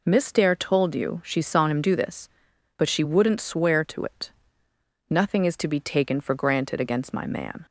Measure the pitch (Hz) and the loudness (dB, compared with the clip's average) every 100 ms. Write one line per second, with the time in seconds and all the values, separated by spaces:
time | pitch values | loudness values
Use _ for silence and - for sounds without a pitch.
0 | - 214 - - 190 180 - 190 185 - | 4 2 4 2 4 2 0 2 2 0
1 | - 175 - 170 156 170 156 147 170 180 | -4 -6 -4 -4 0 2 2 2 0 0
2 | - - - _ _ _ _ - - - | -2 -8 -20 _ _ _ _ -2 -2 0
3 | 151 170 214 220 - 165 170 156 160 - | 2 2 2 0 -4 -2 2 2 0 -6
4 | - _ - _ _ _ _ _ _ _ | -8 _ -16 _ _ _ _ _ _ _
5 | _ 160 196 202 175 - 160 147 - 147 | _ 0 2 2 0 0 -2 -2 -2 -2
6 | 131 135 - 135 139 135 135 - 131 123 | 0 -2 -2 -2 0 0 -2 -4 -2 -4
7 | 127 - - - 60 - 165 | -4 -6 -6 -6 -8 -12 -14